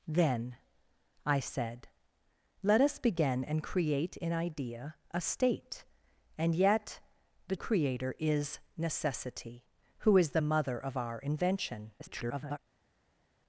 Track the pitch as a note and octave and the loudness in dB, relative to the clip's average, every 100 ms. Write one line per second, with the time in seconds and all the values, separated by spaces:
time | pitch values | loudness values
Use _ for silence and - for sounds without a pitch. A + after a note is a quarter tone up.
0 | - D#3 D#3 A#2+ B2 B2 _ _ _ _ | 0 2 2 2 -4 -10 _ _ _ _
1 | _ _ D3 C#3+ - - A#2 A#2+ - _ | _ _ 0 0 0 -4 -4 -6 -16 _
2 | _ _ _ _ _ _ G3 G#3+ D4 - | _ _ _ _ _ _ 2 4 4 2
3 | A#3 E3+ C#3+ B2+ C3 D#3 - F#3+ D#3 C#3+ | 0 2 2 2 0 -2 0 0 2 0
4 | E3+ - E3 E3 E3+ D3+ B2 A#2 C#3 - | -2 -4 -4 -2 -2 -4 -6 -6 -10 -12
5 | _ F3+ - - B3+ - - - - _ | _ -4 -4 0 2 2 -6 -16 -16 _
6 | _ _ _ - E3+ E3 F#3+ A3 - - | _ _ _ -2 0 4 4 4 -2 -16
7 | - _ _ _ - F#3 - G#3 C#3 B2 | -20 _ _ _ -6 -6 0 2 2 0
8 | C3 - D#3 D3+ C#3+ - _ - E3 - | -4 -2 0 0 -2 -8 _ -6 -4 -2
9 | D3 B2+ B2+ - A#2 A#2+ _ _ _ _ | -4 -4 -8 -10 -12 -14 _ _ _ _
10 | G#3+ F#3+ D#3+ D#3+ D3+ D#3 C#3+ A#2+ C3+ B2+ | 6 6 6 2 2 0 0 -4 -4 -4
11 | A#2 A#2 C#3 D3+ F3+ G3 - A2 A2 _ | -4 -6 -4 0 0 0 -4 -8 -10 _
12 | - - A#2+ C#3 C#3+ D3 _ _ _ _ | -12 -6 -4 -4 -6 -8 _ _ _ _
13 | _ _ _ _ | _ _ _ _